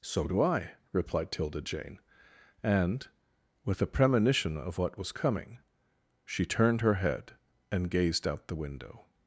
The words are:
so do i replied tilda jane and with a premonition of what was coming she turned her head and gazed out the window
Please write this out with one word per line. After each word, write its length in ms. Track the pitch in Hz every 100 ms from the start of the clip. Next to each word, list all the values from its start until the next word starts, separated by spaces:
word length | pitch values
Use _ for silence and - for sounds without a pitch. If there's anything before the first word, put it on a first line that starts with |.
so 240 | - 95
do 160 | 76 92
i 340 | 160 143 80 - _
replied 360 | 92 - 82 80
tilda 320 | - 78 76
jane 380 | 71 78 - - _ _ - - - _
and 420 | 113 98 87 123 - _ _ _ _ _
with 160 | - 95
a 60 | 95
premonition 680 | - 131 123 113 135 82
of 220 | 78 90 87
what 200 | 90 -
was 140 | 95
coming 480 | - 147 98 - 117 _ _ _ _ _ _
she 200 | - -
turned 360 | 87 - 113 117
her 140 | 110
head 380 | 98 90 60 - - _ _ _
and 220 | 95 87
gazed 380 | 90 87 80 82
out 200 | 76 -
the 160 | 80
window 420 | 73 69 58 - - _